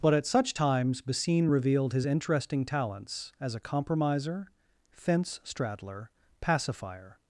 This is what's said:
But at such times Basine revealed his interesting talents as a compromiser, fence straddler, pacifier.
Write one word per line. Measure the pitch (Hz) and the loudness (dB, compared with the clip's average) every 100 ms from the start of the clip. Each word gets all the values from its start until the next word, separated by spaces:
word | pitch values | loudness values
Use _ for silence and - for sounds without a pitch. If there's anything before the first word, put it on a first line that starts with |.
But | 156 | 6
at | 151 | 4
such | 147 247 262 | 4 2 2
times | - 147 131 127 127 | 0 2 4 2 0
Basine | - 123 - 170 165 | -2 -2 2 4 4
revealed | 143 131 139 135 | 4 4 2 2
his | 127 | 0
interesting | 139 151 - 151 - 139 127 | 0 0 2 0 0 -4 -2
talents | 147 117 101 104 - - _ | -2 -4 -6 -10 -12 -12 _
as | 135 | -8
a | 113 | -8
compromiser, | - 143 143 160 147 143 143 180 190 _ _ _ _ | -4 -4 0 0 2 0 -2 -8 -10 _ _ _ _
fence | - - 170 175 - | -6 0 2 0 -8
straddler, | - - 120 104 95 98 113 _ _ _ | -12 -6 -6 -6 -10 -12 -14 _ _ _
pacifier. | - 156 - - 98 92 92 - | -2 0 -2 -8 -10 -12 -18 -20